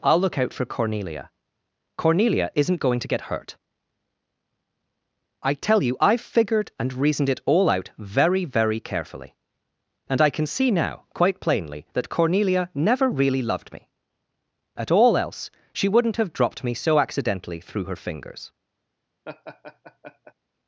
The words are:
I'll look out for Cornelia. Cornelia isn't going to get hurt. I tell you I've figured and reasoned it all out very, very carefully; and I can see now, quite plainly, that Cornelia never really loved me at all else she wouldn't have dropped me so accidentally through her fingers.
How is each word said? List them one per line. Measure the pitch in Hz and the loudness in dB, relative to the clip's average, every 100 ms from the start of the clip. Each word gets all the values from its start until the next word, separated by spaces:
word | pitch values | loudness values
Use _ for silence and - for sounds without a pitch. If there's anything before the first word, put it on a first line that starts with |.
I'll | 139 170 | 4 2
look | 185 - | 2 0
out | 127 | -4
for | - | -4
Cornelia. | 123 - 113 107 92 76 - _ _ _ _ _ _ | -6 -2 -2 -2 -6 -8 -12 _ _ _ _ _ _
Cornelia | - 160 165 233 120 87 | -2 0 2 2 2 0
isn't | - 147 180 | 0 0 0
going | 131 123 | 0 -2
to | 120 | -2
get | 123 - | -6 -4
hurt. | - - - _ _ _ _ _ _ _ _ _ _ _ _ _ _ _ _ _ _ | -8 -8 -20 _ _ _ _ _ _ _ _ _ _ _ _ _ _ _ _ _ _
I | - | -4
tell | 147 - 220 | -2 2 2
you | 127 127 | 2 2
I've | 170 226 | 2 2
figured | - - 220 220 208 - | 2 0 2 0 -4 -6
and | 131 | -6
reasoned | 127 147 147 139 | 0 0 2 0
it | 131 | 0
all | - 170 180 | 2 2 4
out | 95 - - | 0 -2 -12
very, | 101 107 165 190 | -4 2 2 2
very | 170 120 110 110 | 0 0 0 0
carefully; | - 92 78 69 67 _ _ _ _ _ _ _ _ | -4 -6 -6 -12 -14 _ _ _ _ _ _ _ _
and | 131 | 2
I | 151 | 2
can | - 151 | 2 -4
see | - 262 | 0 2
now, | 185 98 58 _ | 2 0 -6 _
quite | - 180 185 | 0 0 0
plainly, | - 123 78 73 - | -2 0 -2 -10 -6
that | - - | -6 -2
Cornelia | - 165 190 202 185 175 | 0 2 2 0 0 -2
never | 143 175 254 262 | -2 0 2 0
really | 139 135 131 | 2 0 0
loved | 117 92 - | -2 -4 -6
me | - _ _ _ _ _ _ _ _ _ - | -18 _ _ _ _ _ _ _ _ _ -10
at | 113 | 0
all | 175 240 156 | 4 4 4
else | 85 - - _ _ | -2 -8 -16 _ _
she | - 196 | -2 2
wouldn't | 214 226 214 | 4 2 -2
have | 196 | -4
dropped | - 120 - | 0 -2 0
me | 123 | -6
so | 120 - 151 | -2 2 2
accidentally | 131 - 120 95 - 85 | 2 -2 -2 -4 -6 -10
through | - 107 | -6 -6
her | 90 90 | -4 -6
fingers. | - 78 - - - _ _ _ _ _ _ _ - 147 - - 123 _ 160 _ - _ - _ _ _ | -6 -8 -12 -16 -20 _ _ _ _ _ _ _ -16 -16 -18 -20 -20 _ -20 _ -20 _ -20 _ _ _